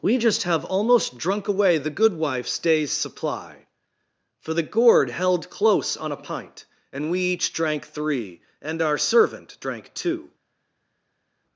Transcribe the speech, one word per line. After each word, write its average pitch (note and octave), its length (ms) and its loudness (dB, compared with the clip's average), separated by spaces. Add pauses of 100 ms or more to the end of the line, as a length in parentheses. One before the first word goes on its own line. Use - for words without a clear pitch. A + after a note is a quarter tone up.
We A3 160 2
just A3 260 0
have E3 220 0
almost G#3 540 0
drunk G3 280 -2
away F#3+ 300 4
the D3 140 -2
good F#3 260 2
wife's C3+ 400 -4
day's D#3 340 0
supply, G2+ 760 -6 (720)
for D#3+ 160 -6
the E3 80 0
gourd F#3 480 4
held F3+ 400 0
close G3+ 440 2
on D#3 160 -6
a C#3 60 -6
pint, - 480 -10 (260)
and D3+ 200 -6
we F3+ 80 -2
each F3+ 340 -2
drank D3+ 320 -2
three, C3 560 -4 (200)
and D#3+ 200 -6
our D3+ 160 2
servant C#3 600 0
drank A#2+ 340 -8
two. G2+ 360 -4 (1300)